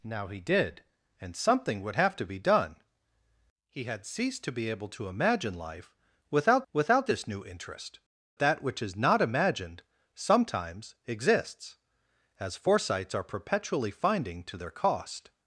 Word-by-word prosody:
Now 110 -3 -7
he 100 +1 -11
did, 90 - +1 0.4
and 90 -2 -12
something 225 - +2
would 105 +1 -7
have 195 +4 +4
to - - -4
be 95 0 -10
done. - - +3 0.9
He - - -9
had 105 -2 -7
ceased 255 - -4
to 155 - -3
be 115 -3 -4
able 105 -2 -6
to 105 +2 -9
imagine 120 - +1
life 80 -2 -12 0.3
without 230 - +5
without 235 - +4
this - - -1
new 100 -3 -8
interest, 90 -3 -13 0.4
that 145 +2 +3
which 130 -2 -4
is 100 -4 -6
not 110 - +4
imagined 90 -2 0 0.3
sometimes 110 - +1
exists, 120 -3 0 0.6
as 95 -2 -6
Forsytes 135 - +1
are - - -2
perpetually - - -3
finding 85 0 -1
to - - -11
their - - -10
cost. - - -2
110 Hz, 150 wpm, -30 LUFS, -, 0.9 s, without